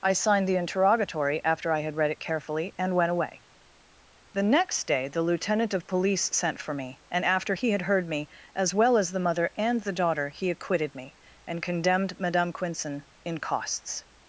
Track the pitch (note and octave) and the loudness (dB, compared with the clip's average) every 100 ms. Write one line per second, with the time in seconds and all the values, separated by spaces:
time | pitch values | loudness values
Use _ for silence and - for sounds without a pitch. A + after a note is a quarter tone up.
0 | F#3+ F#3+ G#3+ G3+ F#3+ F#3 F3 F#3+ F#3+ A3+ | 2 2 4 4 4 0 0 2 4 4
1 | G#3 D#3 C#3+ D3+ D#3+ D#3+ E3+ D#3 D#3 D3+ | 0 0 0 0 0 0 0 0 -2 0
2 | D3+ D3+ - D#3+ - D#3 F3 - F#3 F3+ | 0 0 -4 -4 -2 -4 -4 -4 0 2
3 | E3+ F3 D#3+ - _ - - _ _ _ | 2 2 -2 -8 _ -20 -20 _ _ _
4 | _ _ - G3 G3+ C#4+ F#4 - - C#3 | _ _ -6 0 4 4 2 -4 0 0
5 | C3+ E3 E3 F3 - G#3+ A3+ F#3+ - F#3 | 0 0 0 0 0 0 0 -2 -2 0
6 | G3 F#3+ - - E3 C#3+ - C#3+ B2+ B2+ | 2 0 -2 -2 -2 -4 -6 -6 -8 -14
7 | _ F3+ E3 F#3 - F#3+ A#3+ G3+ E3+ G3 | _ -2 2 0 0 -2 0 0 2 0
8 | E3+ D3+ D3+ - - - F#3 F#3+ A#3+ A#3 | 0 -6 -6 -14 -12 -2 0 4 4 4
9 | F3 F#3 F3+ E3 E3+ - A3 A#3+ G3+ F#3 | 2 0 0 0 -2 -2 -2 -2 -2 0
10 | E3+ D3+ C#3+ - F#3 E3+ - F3+ D3+ C3 | 0 0 -4 -4 -4 -4 -2 -2 -2 -6
11 | C3 - - - - E3+ E3+ F3 F3 F#3 | -16 -20 -20 -18 -10 -6 -4 0 2 2
12 | F#3+ F3+ F3+ F3 F3 - F3 E3 D3+ C#3+ | 0 -2 0 0 0 -2 -6 -4 -6 -8
13 | - _ - E3 - B2+ - - - - | -10 _ -8 -8 -4 -4 -4 -8 -8 -12
14 | - - | -12 -20